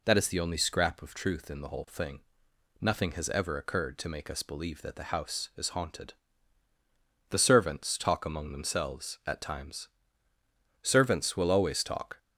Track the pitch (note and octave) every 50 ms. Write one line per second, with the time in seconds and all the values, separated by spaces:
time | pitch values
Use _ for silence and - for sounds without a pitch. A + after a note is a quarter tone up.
0 | _ A2 G#2+ G2+ - - - F2 E2+ E2+ E2+ D#2+ - - - F2+ F2 E2 - -
1 | - D2+ - - - G2 F2 D#2 - - D2 C#2+ C#2+ C#2 D2 - C#2+ - - -
2 | F2 C#2+ C#2 C#2 _ _ _ _ _ _ _ _ _ _ _ _ - G#2+ G#2+ -
3 | G2 E2+ D2 F2 D#2+ - - G2+ G2 F2 D2+ C#2+ - - - F#2 D#2 - D2 -
4 | - E2+ D#2 D2 - - D2 - - - C#2+ D2 E2 F2 D#2 - - - - -
5 | D2+ - - D#2+ D2 - - - - - _ - - - - F2+ E2+ D#2 - -
6 | - - - _ _ _ _ _ _ _ _ _ _ _ _ _ _ _ _ _
7 | _ _ _ _ _ _ - F#2+ - - C3 A#2+ F#2+ D#2+ C#2+ - - - - -
8 | - G2 E2+ - - D#2+ D#2 D2+ D2 D2 C#2+ C#2 D2+ - - F2+ D#2 C2+ C2+ -
9 | - - - - _ - C2+ - - - D#2 C#2 C#2 D2 - - - _ _ _
10 | _ _ _ _ _ _ _ _ _ _ _ _ _ _ _ _ - - - C3
11 | C3+ B2+ G2+ D#2 - - - - F2 F2 F#2 G2+ F#2+ D#2 C2+ - - - - -
12 | - _ - - _ _ _